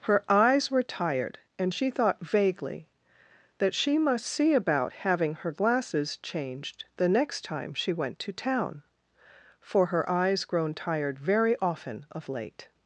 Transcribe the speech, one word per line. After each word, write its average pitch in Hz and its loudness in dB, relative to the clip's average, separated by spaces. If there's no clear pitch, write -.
Her 208 4
eyes 240 4
were 262 2
tired, 143 -2
and 185 0
she 262 -2
thought 226 0
vaguely 185 0
that 190 0
she 285 2
must 269 0
see 302 2
about 156 2
having 170 0
her 165 -6
glasses 190 0
changed 139 -8
the 180 2
next 262 0
time 156 -6
she - -2
went 151 -4
to 196 -8
town, 202 -4
for 185 2
her 170 0
eyes 180 0
grown 160 -2
tired 147 -2
very 220 2
often 143 -4
of - -10
late. 120 -8